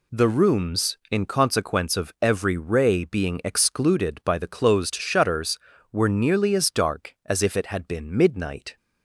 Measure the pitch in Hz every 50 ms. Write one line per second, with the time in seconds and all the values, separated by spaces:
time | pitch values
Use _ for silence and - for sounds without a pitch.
0 | _ _ 123 113 120 113 107 135 196 208 139 101 90 85 82 - - - - _
1 | _ - - 107 98 - - 135 135 123 - 110 - - - 95 87 80 - 98
2 | 85 - - _ - 117 113 90 98 98 90 85 78 82 107 131 135 120 98 90
3 | 87 80 - 104 98 92 87 85 - 98 - - - - _ - 131 156 190 160
4 | 104 80 73 - _ - 87 85 87 - - - 127 117 107 98 87 - - -
5 | - - - 190 160 92 82 78 82 - - - _ - - _ _ _ - 104
6 | 110 107 101 101 113 143 185 202 202 208 196 190 170 - _ - 87 78 73 71
7 | _ - _ _ _ - 101 95 101 98 - 98 - - 101 92 82 - 87 80
8 | 76 76 87 117 170 180 127 95 82 71 71 - _ - - _ _ _ _ _